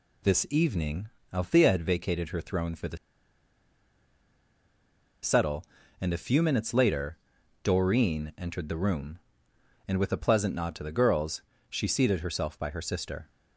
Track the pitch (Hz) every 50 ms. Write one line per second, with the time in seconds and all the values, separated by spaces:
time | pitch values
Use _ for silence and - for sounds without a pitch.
0 | _ _ _ _ _ 101 92 - - - 143 156 170 151 107 85 78 76 76 90
1 | 107 110 _ _ _ _ - 92 92 - - 170 165 131 95 87 82 87 90 87
2 | - 98 87 80 87 78 - 85 - - - 87 85 85 82 - - 82 80 80
3 | _ _ _ _ _ _ _ _ _ _ _ _ _ _ _ _ _ _ _ _
4 | _ _ _ _ _ _ _ _ _ _ _ _ _ _ _ _ _ _ _ _
5 | _ _ _ _ - - - 123 98 76 76 78 - _ _ - - _ _ -
6 | 95 90 85 82 - - 123 156 170 160 139 113 110 - - 123 131 107 78 71
7 | 69 73 80 _ _ _ _ _ _ _ _ _ _ 104 92 92 92 92 107 127
8 | 120 90 78 78 76 78 - - 90 85 - 92 82 76 82 80 92 104 90 71
9 | 69 73 85 - _ _ _ _ _ _ _ _ _ _ _ _ _ - 95 92
10 | 98 - 104 - - - 113 107 101 98 65 80 85 85 80 - 76 78 80 110
11 | 123 117 90 76 76 80 - - _ _ _ _ _ _ - - - - - -
12 | 131 110 98 80 78 85 - - 82 76 - _ 78 73 71 85 80 - 90 87
13 | - - 78 76 78 _ _ _ _ _ _